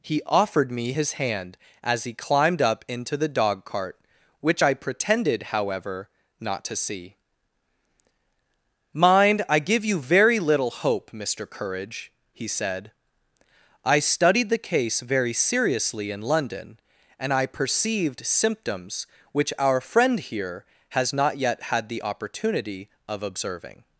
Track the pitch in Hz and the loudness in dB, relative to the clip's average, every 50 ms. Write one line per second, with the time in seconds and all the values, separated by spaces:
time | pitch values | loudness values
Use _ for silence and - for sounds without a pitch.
0 | _ - 156 151 - - 147 175 208 208 - 160 135 123 123 120 120 120 131 156 | _ -2 -2 -2 0 4 4 4 4 4 4 2 2 2 0 -4 -2 -2 -2 -2
1 | 151 - - - 143 123 110 98 92 90 92 _ _ - _ _ - 120 120 117 | -2 -2 -2 -2 -2 -2 -2 -2 -4 -8 -14 _ _ -20 _ _ 0 0 0 0
2 | - 123 110 - - - 143 143 147 170 180 151 135 113 110 - - - 123 123 | -2 -8 -10 -10 0 2 4 4 6 4 4 4 2 2 2 0 -4 -8 -8 -8
3 | 123 - 147 139 151 156 135 131 110 104 101 95 _ - - 104 95 92 - _ | -4 -4 -2 -2 -2 0 2 2 2 2 0 -2 _ -6 -4 -4 -4 -4 -10 _
4 | _ _ _ _ _ _ _ _ - 151 170 - 165 143 135 - - 143 123 _ | _ _ _ _ _ _ _ _ 0 0 4 4 4 4 4 2 -4 -8 -6 _
5 | - - 214 240 220 156 120 107 123 - - 107 104 98 95 95 87 101 95 92 | 0 2 2 2 4 2 0 0 -2 -2 -2 0 0 0 -2 -4 -4 -6 -8 -8
6 | 101 _ _ _ _ _ _ _ 113 107 98 - - - 117 - - - 107 92 | -8 _ _ _ _ _ _ _ -6 -6 -6 -6 -6 -8 -6 -6 -6 -6 -8 -8
7 | 87 92 _ _ _ _ _ _ _ _ _ _ _ _ _ _ _ _ _ _ | -10 -14 _ _ _ _ _ _ _ _ _ _ _ _ _ _ _ _ _ _
8 | _ _ _ _ _ _ _ _ _ _ _ _ _ _ _ _ _ _ _ 151 | _ _ _ _ _ _ _ _ _ _ _ _ _ _ _ _ _ _ _ 4
9 | 175 180 185 196 202 202 214 208 202 - 151 156 143 175 220 233 208 214 208 160 | 4 6 6 6 6 4 4 0 0 0 0 0 2 2 0 0 0 -2 -2 -2
10 | 131 123 165 190 214 233 233 220 175 147 151 139 131 120 - - - 143 117 98 | 0 2 4 6 6 6 4 2 2 2 2 2 2 -2 -4 -2 0 0 0 0
11 | - - - 110 104 - - - 104 - - - 110 98 92 92 98 110 113 - | -4 -10 -12 -8 -6 -6 -6 -6 -8 -10 -8 -8 -6 -6 -4 -6 -6 -8 -10 -14
12 | - - _ _ _ _ _ - 120 104 - - 107 98 92 92 104 110 _ _ | -14 -14 _ _ _ _ _ -10 -8 -6 -4 -4 -4 -4 -4 -6 -8 -14 _ _
13 | _ _ _ _ _ _ _ _ _ _ _ _ _ _ _ _ _ 127 143 151 | _ _ _ _ _ _ _ _ _ _ _ _ _ _ _ _ _ 2 4 4
14 | 143 - - - 170 175 190 240 247 202 226 226 - - 180 147 123 113 - - | 4 0 0 4 4 4 6 4 2 0 -2 -2 -2 -2 0 0 0 0 -2 -4
15 | 127 120 135 135 123 120 117 - - - 240 254 247 185 131 110 - - - 107 | -2 0 0 0 2 0 0 0 -2 0 0 0 2 2 0 0 -2 -4 -4 -4
16 | 104 101 101 101 107 120 151 160 143 110 - 92 85 - 110 _ _ _ _ _ | -4 -4 -6 -6 -2 0 0 0 0 -2 -8 -10 -10 -14 -18 _ _ _ _ _
17 | _ _ _ _ 131 139 139 131 131 131 - - 139 131 - - - 220 226 208 | _ _ _ _ -4 0 0 0 0 -2 -2 -4 -2 -2 0 -2 -2 0 0 0
18 | 175 147 127 - - - - - - 226 220 _ _ 120 104 92 90 90 - - | 0 -2 -2 -4 -6 -2 0 2 2 0 0 _ _ -6 -6 -6 -8 -10 -12 -12
19 | - _ _ _ _ _ - 143 143 - - - 139 135 131 127 - - - 226 | -12 _ _ _ _ _ 0 0 0 0 0 0 2 2 2 2 0 2 4 4
20 | 247 262 247 190 - - 120 104 95 90 87 98 _ _ _ _ _ _ - 131 | 4 6 2 0 -4 -6 -6 -4 -4 -4 -8 -10 _ _ _ _ _ _ 0 0
21 | 127 123 135 139 139 147 - 143 131 123 113 - - - 127 117 110 107 117 113 | 0 2 0 2 0 0 0 0 0 0 0 -2 -4 -2 -2 -2 -2 -4 -8 -6
22 | - 107 101 _ 107 104 - - - 220 214 143 104 107 98 92 101 _ _ _ | -4 -6 -6 _ -8 -10 -6 -4 -2 0 0 -2 -4 -4 -8 -8 -10 _ _ _
23 | _ - 107 101 104 101 92 - - 101 90 85 - 62 50 - _ _ _ | _ -8 -6 -4 -4 -6 -6 -6 -6 -6 -6 -8 -10 -16 -16 -20 _ _ _